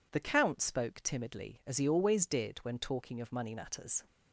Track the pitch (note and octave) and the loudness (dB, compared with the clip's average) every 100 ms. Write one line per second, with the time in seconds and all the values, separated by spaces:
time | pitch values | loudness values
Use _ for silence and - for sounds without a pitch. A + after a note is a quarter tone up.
0 | _ D3+ - D4 B3 - - - A#2+ - | _ -4 4 4 4 2 -2 -2 -4 -4
1 | - C3 A#2 G#2+ G#2 - - C3 C#3 E3 | -4 -4 -4 -8 -10 -12 -6 0 4 4
2 | G3+ G#3+ E3+ C3 G#2+ - A#2+ A#2+ - C3 | 6 4 2 0 -2 -6 -6 -6 -4 -4
3 | - A#2+ A#2 B2 A2+ A2 - - - - | -4 -10 -6 -4 -4 -8 -8 -10 -6 -8
4 | - _ _ | -8 _ _